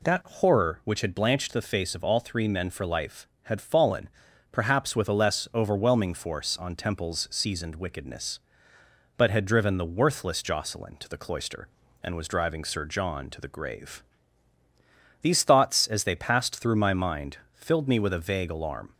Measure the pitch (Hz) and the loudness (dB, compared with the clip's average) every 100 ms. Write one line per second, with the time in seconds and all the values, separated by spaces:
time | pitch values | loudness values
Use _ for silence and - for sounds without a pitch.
0 | - 180 - - 190 131 82 78 - 104 | 0 -2 -4 2 4 6 4 -2 -4 -2
1 | 101 90 110 135 - 117 - 101 90 90 | -2 0 2 2 0 -4 -2 -2 -2 -4
2 | 85 117 - 117 107 95 92 - 92 82 | 0 0 0 -2 0 0 -2 -4 -2 -2
3 | 76 - - _ - 107 - 160 139 - | -4 -12 -20 _ -6 -6 2 4 4 2
4 | - _ _ _ _ - 113 135 - 117 | -8 _ _ _ _ -4 2 0 2 -2
5 | 107 104 107 - - 117 104 101 117 123 | 2 4 4 2 -2 -2 0 2 4 4
6 | 95 85 85 76 - - 90 87 110 98 | 2 -2 -6 -6 -4 -6 -6 -4 -4 -4
7 | 85 80 - - 110 90 82 80 90 - | -4 -4 -6 -4 -4 -4 -8 -8 -8 -8
8 | 67 58 - - _ _ _ - _ _ | -12 -10 -10 -10 _ _ _ -20 _ _
9 | _ - 117 110 98 113 101 92 85 87 | _ 2 4 4 4 4 4 0 -2 2
10 | 147 139 92 82 - 78 - - - 80 | 2 2 -4 -4 -4 -4 -4 -10 -14 -16
11 | - 80 - 76 - - - _ _ _ | -12 -12 -6 -6 -6 -12 -16 _ _ _
12 | 90 85 80 90 85 80 78 82 76 98 | -6 -6 -2 0 0 -4 -6 -6 -4 -4
13 | 92 73 71 - 69 - 69 52 - - | -4 -4 -10 -12 -14 -8 -8 -8 -14 -18
14 | _ _ _ _ _ _ _ _ _ _ | _ _ _ _ _ _ _ _ _ _
15 | _ _ 156 175 - 135 - - - 107 | _ _ 0 2 8 6 8 2 0 0
16 | - 87 - 120 - - 117 107 101 92 | -2 -2 0 0 0 -2 0 4 4 2
17 | 90 76 71 - _ _ - 160 135 117 | 0 -4 -8 -12 _ _ 0 0 4 2
18 | 101 90 82 95 87 80 78 62 50 | 2 0 -2 -2 -2 -4 -6 -6 -10